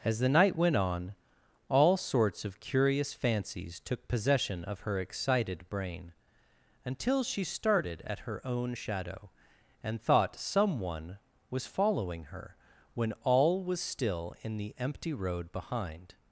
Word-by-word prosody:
As 110 Hz, +1 st, 0 dB
the 130 Hz, +1 st, +4 dB
night 175 Hz, +7 st, +7 dB
went 170 Hz, -1 st, +4 dB
on, 90 Hz, 0 st, 0 dB, 0.6 s
all 150 Hz, +8 st, +7 dB
sorts 115 Hz, -, +1 dB
of 100 Hz, -3 st, -7 dB
curious 140 Hz, +1 st, +2 dB
fancies 100 Hz, -7 st, -2 dB
took 125 Hz, -, -6 dB
possession 120 Hz, -7 st, +1 dB
of 105 Hz, -3 st, -7 dB
her 100 Hz, -3 st, -2 dB
excited 95 Hz, -, -1 dB
brain, 90 Hz, -3 st, -6 dB, 0.7 s
until 250 Hz, -, 0 dB
she 240 Hz, -6 st, -1 dB
started 190 Hz, -, +1 dB
at -, -, -5 dB
her -, -, -7 dB
own 125 Hz, -1 st, -2 dB
shadow, 95 Hz, -3 st, -6 dB, 0.5 s
and 110 Hz, +1 st, -4 dB
thought -, -, +4 dB
some 195 Hz, -, +2 dB
one 85 Hz, +1 st, -6 dB, 0.3 s
was 130 Hz, 0 st, -3 dB
following 95 Hz, -, 0 dB
her -, -, -13 dB, 0.4 s
when 115 Hz, -2 st, -1 dB
all 145 Hz, +9 st, +5 dB
was 180 Hz, -1 st, -2 dB
still 95 Hz, -, -2 dB
in 110 Hz, -1 st, -5 dB
the 105 Hz, 0 st, -6 dB
empty 145 Hz, +5 st, -3 dB
road 90 Hz, -6 st, -4 dB
behind. 90 Hz, -3 st, -6 dB
115 Hz, 145 wpm, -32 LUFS, 95-140 Hz, 0.7 s, night